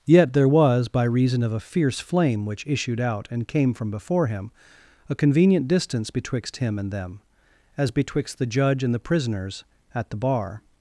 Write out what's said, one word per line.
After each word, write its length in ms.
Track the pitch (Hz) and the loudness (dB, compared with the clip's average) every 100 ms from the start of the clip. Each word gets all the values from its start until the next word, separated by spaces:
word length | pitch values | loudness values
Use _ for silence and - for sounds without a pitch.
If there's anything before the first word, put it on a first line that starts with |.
Yet 280 | - 170 151 | 8 6 6
there 140 | 139 135 | 4 4
was, 400 | 151 147 123 117 | 6 4 4 0
by 160 | 127 | 0
reason 400 | 120 123 127 123 | 0 2 2 2
of 100 | 117 | -2
a 60 | 110 | -4
fierce 400 | - 180 143 - | -4 -2 0 -2
flame 460 | - 175 160 107 | -4 0 0 0
which 200 | 104 104 | -4 -8
issued 340 | - 139 - 117 | -4 -4 -4 -4
out 280 | 123 104 - | -4 -4 -6
and 180 | 120 113 | -8 -4
came 280 | 156 135 | 0 0
from 160 | 117 110 | 0 -6
before 340 | 104 - 180 135 | -8 -2 0 0
him, 240 | 104 101 _ _ - _ _ - | -4 -10 _ _ -20 _ _ -10
a 60 | |
convenient 520 | 143 147 143 190 185 131 | 0 2 6 4 4 2
distance 420 | 180 - 123 107 | -2 0 -4 -4
betwixt 500 | 123 - 123 - - | -6 -4 -8 -8 -6
him 220 | 120 104 | -4 -2
and 120 | 98 | -4
them, 280 | 101 92 98 _ _ _ _ _ - | -6 -8 -14 _ _ _ _ _ -4
as 140 | 135 | -2
betwixt 460 | 143 135 151 135 - | -2 -2 -4 -6 -6
the 80 | 120 | -4
Judge 360 | 120 135 135 | 0 0 0
and 100 | 127 | -2
the 60 | 120 | -4
Prisoners 680 | - 170 123 101 95 - _ _ _ | -2 -2 -2 -4 -6 -12 _ _ _
at 160 | 123 113 | -8 -8
the 60 | 110 | -4
bar. 440 | 131 127 95 110 _ _ | -2 -2 -4 -10 _ _